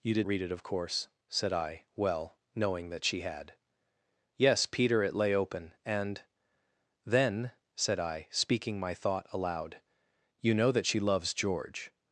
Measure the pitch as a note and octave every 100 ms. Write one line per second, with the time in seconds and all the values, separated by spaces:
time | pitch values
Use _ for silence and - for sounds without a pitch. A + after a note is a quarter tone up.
0 | A#2 A2 G2 G2+ F2+ F2 - F#2+ F2 -
1 | - _ _ - G2+ F2 D#2+ E2 _ -
2 | G2 E2 E2 _ _ A2+ G#2 F2+ E2+ E2+
3 | - F#2 F2 D2+ D2 - _ _ _ _
4 | _ _ _ - C3 A#2 - - B2 A2+
5 | G2 G2+ G#2 G2 G2 F2 E2 _ A2+ G#2
6 | G2+ G2+ _ _ _ _ _ _ _ _
7 | - A#2+ C3 G2+ A#2+ _ _ - - F#2+
8 | E2+ D#2+ - - - A#2+ A#2 G#2 F2+ -
9 | G#2 F#2+ - G2 F2+ E2 D#2+ - _ _
10 | _ _ _ _ A2+ A2 B2 A#2+ F#2 G#2+
11 | G2+ G2 E2+ - G2+ E2+ - - - _
12 | _